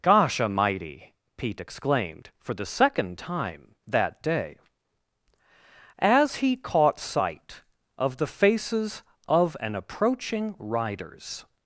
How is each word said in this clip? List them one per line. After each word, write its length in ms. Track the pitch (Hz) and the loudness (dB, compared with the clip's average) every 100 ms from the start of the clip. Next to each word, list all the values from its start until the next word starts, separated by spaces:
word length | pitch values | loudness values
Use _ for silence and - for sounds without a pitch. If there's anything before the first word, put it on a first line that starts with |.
Gosh 380 | 180 214 156 - | 6 6 4 0
A'mighty!" 720 | 113 98 101 92 82 69 - _ _ - | 0 2 0 0 -8 -14 -20 _ _ -8
Pete 240 | 123 - | -8 -8
exclaimed 680 | 90 - 135 135 87 78 - _ | -12 -6 0 0 -2 -10 -20 _
for 140 | - | -10
the 120 | 101 | -8
second 520 | 101 - 269 - 98 87 | -8 2 2 2 -4 -8
time 580 | - 175 104 76 - _ | -8 -6 -6 -8 -20 _
that 380 | - 113 92 - | -2 0 0 -4
day, 340 | 151 160 80 71 _ _ _ _ _ _ _ _ _ _ _ - - - | -4 -4 -6 -12 _ _ _ _ _ _ _ _ _ _ _ -20 -20 -2
as 380 | 196 254 294 - | 2 2 2 0
he 180 | 269 | -2
caught 440 | 254 - 165 151 - | -2 0 4 4 2
sight 640 | - - 92 78 - - _ _ _ - | -4 -2 -2 -4 -18 -20 _ _ _ -4
of 200 | 135 127 | -2 0
the 100 | 151 | -6
faces 760 | - 202 226 - 226 214 - _ _ - | 2 2 2 -2 -4 -4 -8 _ _ 2
of 280 | 165 175 151 | 4 4 -2
an 160 | 110 | -6
approaching 800 | 104 - - 226 254 - 220 220 196 | -6 -10 0 0 0 -4 -4 -4 -8
riders. 880 | 107 117 113 101 82 - - - - _ | -4 -2 -2 -6 -10 -14 -16 -16 -16 _